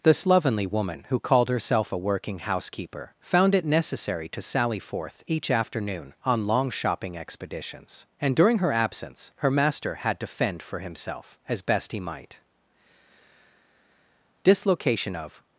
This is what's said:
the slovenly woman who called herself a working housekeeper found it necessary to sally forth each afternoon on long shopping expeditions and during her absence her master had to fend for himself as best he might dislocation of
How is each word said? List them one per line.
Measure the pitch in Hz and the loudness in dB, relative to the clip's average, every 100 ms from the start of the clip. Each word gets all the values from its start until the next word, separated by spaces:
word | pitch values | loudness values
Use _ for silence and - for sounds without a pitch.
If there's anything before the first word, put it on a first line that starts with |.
the | 160 | 6
slovenly | 151 180 185 147 107 | 4 6 4 4 0
woman | 98 107 98 - - | 0 -2 -2 -6 -4
who | 127 | -4
called | - 127 120 | 2 2 4
herself | 123 - 117 107 | 0 0 0 0
a | 92 | -4
working | 95 98 - 95 | -2 -2 -4 -8
housekeeper | 107 92 - - 87 - - _ | -4 -4 -4 -6 -10 -10 -14 _
found | - 180 190 | 0 4 4
it | 185 | 4
necessary | 156 156 160 131 - 87 80 | 2 2 2 0 0 -2 -6
to | - | -4
sally | - 135 120 107 | -2 0 0 -2
forth | - 95 80 - - | -6 -8 -8 -14 -6
each | 160 - | -4 0
afternoon | 120 117 113 101 92 69 _ | 0 0 -4 -4 -6 -10 _
on | 131 117 104 | 0 0 2
long | 117 131 | 2 0
shopping | - 107 90 95 | -2 -2 -2 -6
expeditions | 85 80 - 85 82 - - - - - _ | -8 -10 -10 -8 -8 -8 -14 -14 -16 -18 _
and | 143 | 0
during | 131 196 226 | 4 4 4
her | 170 | 0
absence | 113 113 - 69 64 - _ | 0 0 -2 -6 -12 -18 _
her | 139 | 0
master | 139 147 - 95 | 2 2 0 -4
had | 80 113 101 | -2 -2 -2
to | 107 | -6
fend | - 113 87 | -2 -2 -2
for | - 90 | -8 -8
himself | 90 85 - 76 - _ - | -6 -6 -6 -6 -12 _ -6
as | 110 | -4
best | - 104 - | 0 0 0
he | 107 | -6
might | 90 139 - - _ _ _ _ _ _ _ _ _ _ _ _ _ _ _ _ _ _ _ _ | -6 -10 -14 -20 _ _ _ _ _ _ _ _ _ _ _ _ _ _ _ _ _ _ _ _
dislocation | - 196 202 175 139 113 104 87 | 4 6 4 2 2 0 -2 -6
of | 80 - _ | -8 -14 _